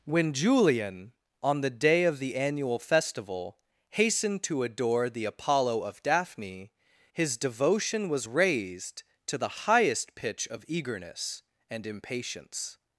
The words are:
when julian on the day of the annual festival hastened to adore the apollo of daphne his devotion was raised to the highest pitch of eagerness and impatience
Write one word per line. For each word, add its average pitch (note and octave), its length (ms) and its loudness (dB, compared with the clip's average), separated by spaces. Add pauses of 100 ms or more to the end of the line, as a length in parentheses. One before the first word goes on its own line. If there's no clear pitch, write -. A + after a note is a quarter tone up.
when D#3+ 280 2
julian B2+ 800 2 (300)
on C#3+ 180 2
the C#3 80 0
day D3+ 360 4
of D#3 120 2
the C3 180 -6
annual C3+ 440 0
festival F#2+ 800 -2 (300)
hastened G#3 540 2
to C#3 200 -2
adore A#2+ 480 0
the A2+ 140 -6
apollo B2 580 0
of G2+ 180 -10
daphne G#2+ 720 -2 (400)
his D3+ 240 -2
devotion F3 720 0
was C3 200 -2
raised A2+ 800 0 (240)
to C#3+ 100 -6
the A#2 260 -6
highest G#3 520 2
pitch - 340 -6
of A2+ 180 -12
eagerness B2 760 -6 (260)
and A2 180 -8
impatience G#2+ 920 -10 (220)